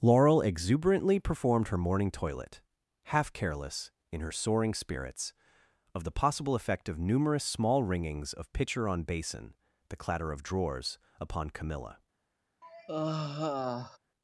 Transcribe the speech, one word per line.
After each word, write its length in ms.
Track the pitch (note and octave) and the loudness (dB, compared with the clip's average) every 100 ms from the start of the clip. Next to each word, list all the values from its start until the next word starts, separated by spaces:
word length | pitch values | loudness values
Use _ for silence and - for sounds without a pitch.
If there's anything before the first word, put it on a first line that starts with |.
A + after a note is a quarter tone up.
Laurel 380 | A#2 B2 D3 D#3 | 8 8 8 6
exuberantly 760 | G#2+ E2 F2 C#3 F3 G3 F#3+ G3 | 4 0 2 2 4 2 4 2
performed 480 | - D#3+ B2+ A#2 G#2+ | 0 0 2 4 2
her 100 | F#2 | 0
morning 320 | F2 F#2+ G2 | 2 2 2
toilet, 540 | - E2 C2 - - _ _ _ _ | 0 -6 -4 -10 -16 _ _ _ _
half 280 | - D3+ D3 | 0 0 0
careless, 600 | - F#2 D2 C#2 - - _ _ | -2 -4 -2 -6 -10 -12 _ _
in 80 | E2 | -6
her 100 | D#2 | -6
soaring 420 | - A2+ A2 A2 | -4 0 2 2
spirits, 600 | G#2+ - C2 C2 - - _ _ _ _ _ _ | -2 -4 -6 -6 -8 -10 _ _ _ _ _ _
of 100 | F#2 | -6
the 80 | E2 | -4
possible 440 | - C#3+ - C#3 | 2 2 2 -2
effect 340 | B2 - F#2+ - | 0 0 -2 -2
of 80 | D#2 | -2
numerous 460 | F2 B2+ D3+ D3 | 2 4 4 0
small 400 | - - A2+ C#3 | -2 0 2 2
ringings 500 | G#2 F2+ D#2+ D2 C#2+ | 2 0 -2 -4 -8
of 180 | - - | -10 -8
pitcher 360 | - C3+ B2+ A2 | -4 -2 -2 0
on 160 | F2+ | 0
basin, 500 | D#2 E2+ D#2 - A1 _ _ _ _ | -2 -4 -4 -10 -14 _ _ _ _
the 80 | - | -8
clatter 340 | - E2 D#2+ | -4 -2 -2
of 100 | C#2+ | -6
drawers, 560 | C#2+ F#2+ E2+ C2 - - _ _ | -2 -2 0 -2 -8 -10 _ _
upon 320 | E2 E2+ D#2 | -8 -6 -6
Camilla. 500 | - D#2 D2+ A1+ - _ _ _ _ _ _ - - - D#3 D#3 D#3 D3 D3 D#3 C#3 B2+ B2 B2 - _ _ | -6 -6 -6 -8 -16 _ _ _ _ _ _ -20 -20 -10 -4 -2 -2 -4 -4 -2 -2 -2 -4 -8 -16 _ _